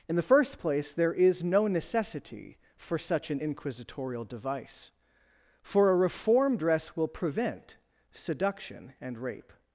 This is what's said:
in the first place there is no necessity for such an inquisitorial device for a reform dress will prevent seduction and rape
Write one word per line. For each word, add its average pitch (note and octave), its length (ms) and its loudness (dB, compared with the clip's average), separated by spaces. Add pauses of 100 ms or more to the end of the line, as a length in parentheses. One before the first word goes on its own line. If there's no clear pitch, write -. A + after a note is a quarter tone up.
in E3 80 -2
the E3+ 60 4
first C4 380 4
place D3 340 -2
there E3 200 2
is F3+ 300 4
no F#3+ 240 2
necessity D#3 880 -4 (180)
for - 220 -4
such - 320 -2
an C#3+ 100 -2
inquisitorial C3 880 -6
device B2+ 680 -8 (720)
for G3+ 280 4
a F#3 60 6
reform A3+ 600 4
dress D#3+ 380 0
will D#3+ 140 0
prevent D#3 680 -4 (340)
seduction C3+ 880 -6
and B2 180 -8
rape A#2+ 340 -8 (240)